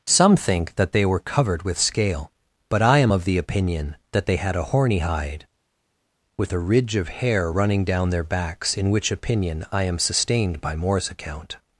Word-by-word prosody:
"Some 190 +2 +8
think 85 - -1
that 95 -3 0
they 105 -2 +3
were 95 -1 +1
covered 90 - -1
with 90 -3 -4
scale, 95 -10 0 0.4
but 105 -1 +1
I 125 +5 +7
am 120 -8 +4
of 95 -3 +1
the 95 -1 +1
opinion 85 -5 -3 0.2
that - - -1
they - - +2
had 95 -2 -3
a 85 - -2
horny 130 -8 +2
hide, 75 -3 -5 0.9
with - - -3
a 90 - -1
ridge 110 +5 +1
of 90 -7 -2
hair 100 -6 -1
running 100 +2 +1
down 90 -1 -1
their 85 -1 -1
backs 90 +3 -3
in 100 0 -1
which 105 0 +1
opinion 95 -5 -3
I 100 -1 0
am 90 -2 -3
sustained 95 -3 +1
by 80 - -5
More's 95 +3 -1
account. - - -12
95 Hz, 195 wpm, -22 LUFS, 85-105 Hz, 0.9 s, Some